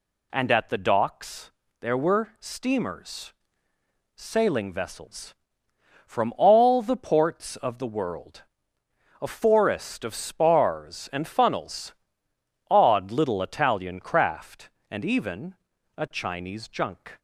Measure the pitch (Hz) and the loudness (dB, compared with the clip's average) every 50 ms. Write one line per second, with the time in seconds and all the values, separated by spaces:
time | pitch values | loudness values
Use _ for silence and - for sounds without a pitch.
0 | _ _ _ _ _ _ - 131 127 120 120 110 - - 127 107 92 110 101 98 | _ _ _ _ _ _ -4 -4 0 2 2 0 2 -2 -8 -2 2 2 4 4
1 | 117 147 _ _ - - - - - - _ _ _ _ _ _ - 117 123 131 | 2 0 _ _ -18 -16 -16 -18 -20 -20 _ _ _ _ _ _ -4 -2 -2 0
2 | 143 175 196 214 220 220 _ _ - - - - - 254 269 254 165 98 85 - | 2 2 2 0 0 -4 _ _ -16 -16 -14 -6 -4 -2 -2 -2 -2 -4 -6 -10
3 | - - - - - - _ _ _ _ _ _ _ _ _ _ _ _ _ _ | -14 -16 -16 -16 -16 -18 _ _ _ _ _ _ _ _ _ _ _ _ _ _
4 | _ _ _ - - - - 220 226 214 147 117 101 98 85 92 90 - - - | _ _ _ -20 -18 -4 -2 0 0 2 0 -2 -4 -4 -6 -6 -8 -8 -10 -18
5 | 78 - - - - - _ _ _ _ _ _ _ _ _ _ _ _ _ _ | -18 -18 -16 -18 -18 -18 _ _ _ _ _ _ _ _ _ _ _ _ _ _
6 | _ _ - 120 110 117 - - 160 190 214 226 240 247 254 254 214 208 262 - | _ _ -4 -2 -2 -2 0 6 8 8 8 8 8 6 4 2 0 -2 -4 -4
7 | - - 160 156 156 165 160 _ - - - - - 127 117 123 135 120 104 107 | 0 2 2 4 4 2 0 _ -14 -14 -12 -6 -6 -6 -6 -6 -8 -6 -4 -4
8 | 95 87 85 76 - - _ - _ _ _ _ _ _ _ _ _ _ _ _ | -4 -4 -6 -10 -14 -16 _ -20 _ _ _ _ _ _ _ _ _ _ _ _
9 | _ _ _ _ 143 - - - - 220 220 214 202 147 95 - - - - - | _ _ _ _ -10 -10 -8 0 2 4 6 6 4 4 2 -2 -6 -14 -12 -10
10 | - 92 - - - - - _ 160 165 170 156 123 95 80 78 76 76 - - | -10 -10 -8 -8 -12 -12 -2 _ 4 4 6 6 4 2 0 -4 -12 -16 -16 -16
11 | - - - 135 160 - - - 254 214 135 87 76 78 - - - - _ _ | -14 -8 -6 -6 -6 -2 2 2 2 2 2 -2 -8 -10 -14 -14 -14 -14 _ _
12 | _ _ _ _ _ _ _ _ _ _ _ _ _ _ 180 208 175 127 110 98 | _ _ _ _ _ _ _ _ _ _ _ _ _ _ 4 6 6 6 4 2
13 | 95 98 113 135 160 135 107 95 92 - - - 147 131 113 95 92 92 87 92 | 0 -4 -2 0 0 0 0 -2 -2 -6 -2 0 0 0 0 -2 -4 -8 -10 -10
14 | - - - 165 135 87 78 - - - - - - - _ _ _ _ - 104 | -8 0 2 2 2 2 -2 -8 -14 -20 -20 -20 -20 -20 _ _ _ _ -8 -6
15 | 104 190 247 254 117 101 87 95 147 180 185 _ _ _ _ _ _ _ _ - | -4 -2 -2 -2 -2 -4 -8 -8 -12 -14 -16 _ _ _ _ _ _ _ _ -10
16 | 156 - - - - 98 87 87 90 92 98 110 120 - - - 156 110 87 _ | -10 -8 -8 -8 -6 -6 -6 -6 -8 -8 -10 -10 -14 -12 -6 -6 -6 -6 -6 _
17 | _ - - _ | _ -20 -20 _